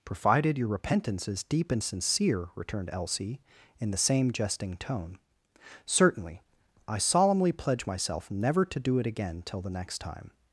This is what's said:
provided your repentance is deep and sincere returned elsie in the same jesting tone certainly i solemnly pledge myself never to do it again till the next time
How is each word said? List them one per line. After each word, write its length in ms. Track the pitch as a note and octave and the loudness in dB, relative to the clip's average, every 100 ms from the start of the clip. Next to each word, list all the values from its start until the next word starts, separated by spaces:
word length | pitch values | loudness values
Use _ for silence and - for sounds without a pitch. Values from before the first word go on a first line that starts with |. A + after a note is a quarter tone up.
provided 520 | - G2 G#2 B2+ D#3 C#3+ | -8 0 4 6 4 2
your 100 | A2+ | 0
repentance 600 | G2+ - G3+ D#3 F#2+ - | -2 0 0 0 -4 -2
is 160 | G2 | -6
deep 280 | - D#3 E3 | 0 0 2
and 120 | A#2 | 0
sincere 680 | - F#2+ - - G#3 G2 E2+ | 0 -4 -2 2 2 2 -2
returned 340 | - E2+ G#2+ F2+ | -8 -6 -4 -4
elsie 480 | F#2 E2+ - G2 C3+ _ - - _ | -4 -4 -4 -6 -8 _ -20 -20 _
in 120 | A2+ | -4
the 60 | G2 | 0
same 340 | - C3+ B2+ | 2 4 2
jesting 460 | A2+ G#2 - G2 F2+ | 0 -2 -2 -6 -8
tone 420 | - B2+ E2+ F2+ _ _ _ _ - - | -6 -6 -6 -12 _ _ _ _ -20 -18
certainly 560 | - - F#3 - E2+ E2 _ _ _ _ - | -4 6 6 4 -10 -12 _ _ _ _ -6
i 100 | G#2+ | -2
solemnly 560 | - F3 G3 G3 F3+ | 2 6 6 6 2
pledge 320 | E3 - B2 | 2 -2 -2
myself 460 | - F#2 - E2+ - | -2 -4 -2 -4 -4
never 340 | G2+ A#2 E3+ | 0 2 2
to 140 | F#3 C#3+ | 0 0
do 200 | C3 B2+ | 0 2
it 80 | A#2 | 0
again 360 | G#2+ F#2+ E2+ | -2 -4 -6
till 160 | - G2+ | -6 -6
the 80 | F#2 | -4
next 300 | F2+ F#2 - | -6 -6 -8
time 320 | F2+ - - _ _ | -8 -10 -14 _ _